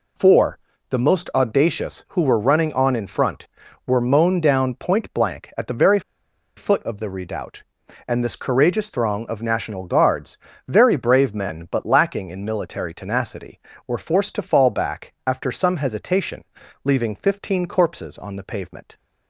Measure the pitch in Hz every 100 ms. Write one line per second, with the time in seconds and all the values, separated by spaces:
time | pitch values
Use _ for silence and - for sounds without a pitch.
0 | _ _ 190 156 82 - _ _ _ 123
1 | 131 180 - 131 123 135 160 - 76 -
2 | _ - 143 117 110 156 156 131 131 123
3 | 98 - 120 - - _ - _ - 127
4 | 120 143 175 185 151 135 131 120 - 202
5 | - - 104 73 - - - 120 175 202
6 | - _ _ _ _ - - 202 117 101
7 | 104 95 90 82 - - _ _ _ -
8 | - 123 120 - - 127 156 196 - -
9 | 110 104 113 107 113 113 - 98 92 135
10 | 147 78 78 - - - - 156 247 143
11 | 120 131 131 104 95 82 85 - - 135
12 | 165 117 92 92 104 110 90 - 90 78
13 | 95 120 123 - - - - - - 120
14 | - 175 196 - - 143 131 101 78 78
15 | - _ - 131 131 - 180 175 139 107
16 | - 190 - - - _ - _ 139 135
17 | 113 101 196 196 - 190 180 - 170 -
18 | 80 - 101 98 - 104 92 - _ -
19 | _ _